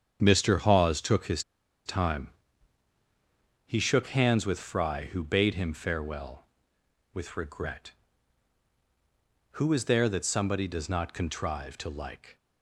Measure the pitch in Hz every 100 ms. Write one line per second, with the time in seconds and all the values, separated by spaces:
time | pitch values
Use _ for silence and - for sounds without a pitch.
0 | _ _ 101 95 - 87 104 98 85 78
1 | - 101 - 82 - _ _ _ - 101
2 | 87 76 64 _ _ _ _ _ _ _
3 | _ _ _ _ _ _ _ 113 - 131
4 | - 131 123 117 98 87 - 95 80 73
5 | 76 92 78 98 104 87 85 78 92 80
6 | 76 73 69 69 _ _ _ _ _ _
7 | _ 95 85 - 80 - 78 64 - _
8 | _ _ _ _ _ _ _ _ _ _
9 | _ _ _ _ _ - 147 147 113 117
10 | 117 92 - 110 98 98 95 85 78 90
11 | 85 - 85 - 87 73 69 - 82 73
12 | 69 55 - _ _ _